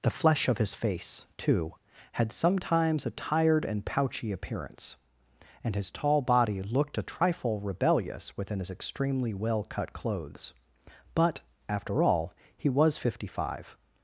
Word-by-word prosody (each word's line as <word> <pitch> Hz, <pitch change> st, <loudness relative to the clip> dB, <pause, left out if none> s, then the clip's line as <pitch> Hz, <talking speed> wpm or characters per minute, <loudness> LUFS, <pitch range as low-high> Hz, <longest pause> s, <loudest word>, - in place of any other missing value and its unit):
The -, -, +4 dB
flesh 160 Hz, -3 st, +4 dB
of 125 Hz, -, +3 dB
his 110 Hz, -4 st, +3 dB
face, 100 Hz, -7 st, +1 dB
too, 80 Hz, 0 st, +1 dB, 0.4 s
had 115 Hz, -2 st, 0 dB
sometimes 165 Hz, -, +2 dB
a -, -, -2 dB
tired 160 Hz, 0 st, +2 dB
and 105 Hz, -2 st, -3 dB
pouchy 130 Hz, -5 st, -1 dB
appearance, 95 Hz, -, -3 dB, 0.7 s
and 110 Hz, -4 st, -2 dB
his 100 Hz, -2 st, 0 dB
tall 145 Hz, 0 st, +2 dB
body 120 Hz, -6 st, +3 dB
looked 135 Hz, +9 st, -1 dB
a -, -, 0 dB
trifle 165 Hz, -, 0 dB
rebellious 100 Hz, -2 st, 0 dB
within 100 Hz, 0 st, -4 dB
his 95 Hz, 0 st, -3 dB
extremely 130 Hz, +4 st, -2 dB
well 110 Hz, +2 st, -1 dB
cut -, -, -6 dB
clothes; -, -, -4 dB, 0.6 s
but, 165 Hz, -1 st, +2 dB, 0.3 s
after 105 Hz, -2 st, -1 dB
all, 85 Hz, 0 st, +2 dB, 0.2 s
he -, -, -1 dB
was 150 Hz, +3 st, +5 dB
fifty 120 Hz, -3 st, -2 dB
five. -, -, -6 dB
120 Hz, 145 wpm, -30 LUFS, 100-150 Hz, 0.7 s, was